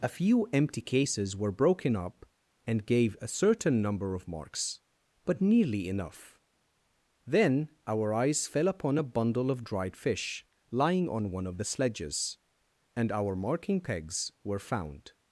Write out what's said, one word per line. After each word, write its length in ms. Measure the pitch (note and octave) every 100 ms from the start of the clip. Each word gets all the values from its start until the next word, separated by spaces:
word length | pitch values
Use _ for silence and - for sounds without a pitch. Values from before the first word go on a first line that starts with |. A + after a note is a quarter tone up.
A 60 | B2
few 380 | - F#3 A#3+ G#3
empty 300 | C#3 D3 -
cases 540 | - B2+ C#3 - G2
were 160 | F#2+ G#2
broken 440 | F#2+ D3+ F#3 C#3+
up 300 | G#2+ F2+ - - _ _ _
and 200 | - A2+
gave 300 | G2+ A#2+ A#2 -
a 60 | B2
certain 540 | - G3 A3 E3 A#2+
number 340 | G#2 G2+ F#2+
of 120 | F#2 -
marks, 520 | E2 D2 - - - _ _ _ _
but 160 | - F3
nearly 460 | F#3+ A#3 E3+ G#2 F2+
enough. 520 | G2 E2 - - _ _ _ _ _ _ _ _ _ -
Then 420 | F3 F#3+ C3+ D3+ _
our 280 | - A2 G#2+
eyes 340 | A2 C3 D3+ -
fell 200 | C#3+ F3+
upon 300 | F#3+ C#3+ D3
a 80 |
bundle 460 | C#3 A#2 A2+ A#2 C3
of 140 | B2+
dried 320 | A2 G2 F#2+ -
fish 500 | C#3+ G2+ - - _ _ _
lying 380 | A#2 D3+ F#3 F3
on 220 | A2 G#2
one 140 | F2+ F#2
of 120 | F2+
the 80 |
sledges, 760 | G#2 - B2+ G#2 D#2 - - - _ _ _ _ _ -
and 140 | A2+
our 240 | G#2 G2+
marking 460 | F#2+ G2 E3+ - F#3+
pegs 520 | F3 F2+ D#2 - - _
were 160 | G#2 G2+
found. 520 | - A#2 D#2 C#2+ - _ _